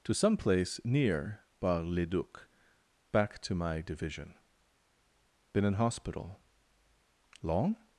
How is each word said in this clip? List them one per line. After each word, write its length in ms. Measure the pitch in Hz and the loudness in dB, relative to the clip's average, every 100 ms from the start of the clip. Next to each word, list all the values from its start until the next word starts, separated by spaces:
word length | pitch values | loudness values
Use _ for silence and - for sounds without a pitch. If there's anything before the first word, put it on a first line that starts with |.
"To 100 | - | -2
some 200 | 110 214 | 2 4
place 460 | 214 107 92 90 - | 4 4 4 2 -4
near 600 | 120 135 123 78 95 104 _ _ | 0 2 4 2 -2 -10 _ _
Bar 220 | 95 85 | 0 0
le 240 | 85 87 85 | 0 0 0
Duc, 420 | 90 - - - _ _ _ _ _ _ | 0 -2 -12 -20 _ _ _ _ _ _
back 300 | 107 104 - | 0 0 -6
to 120 | - | -6
my 280 | 90 85 80 | -4 -2 -4
Division. 520 | 80 78 80 78 71 - _ _ _ _ _ _ _ _ _ _ _ | -6 -8 -8 -8 -14 -20 _ _ _ _ _ _ _ _ _ _ _
Been 140 | 101 101 | 0 2
in 80 | |
hospital." 680 | 98 117 - - - 87 98 _ _ _ _ _ _ _ _ _ - | 2 0 0 -8 -8 -10 -14 _ _ _ _ _ _ _ _ _ -10
"Long?" 380 | 82 85 165 226 _ | -4 0 0 -4 _